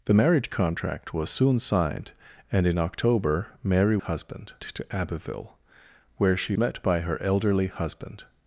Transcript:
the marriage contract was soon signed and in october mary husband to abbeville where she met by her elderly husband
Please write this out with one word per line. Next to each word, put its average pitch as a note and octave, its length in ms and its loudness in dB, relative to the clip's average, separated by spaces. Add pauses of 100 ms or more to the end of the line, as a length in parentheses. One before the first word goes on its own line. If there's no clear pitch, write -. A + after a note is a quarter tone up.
the G2+ 100 4
marriage C#3+ 340 4
contract E2 640 -4
was D#2+ 160 -2
soon C3 300 2
signed - 540 -2 (380)
and F#2+ 140 2
in F2 140 2
october F2 680 0 (160)
mary G2+ 340 4
husband - 640 -6
to - 340 -10
abbeville E2 640 -6 (580)
where F#2+ 220 4
she - 200 -2
met A#2 240 -2
by F2 200 2
her E2 200 -4
elderly G2 460 2
husband - 580 -8 (220)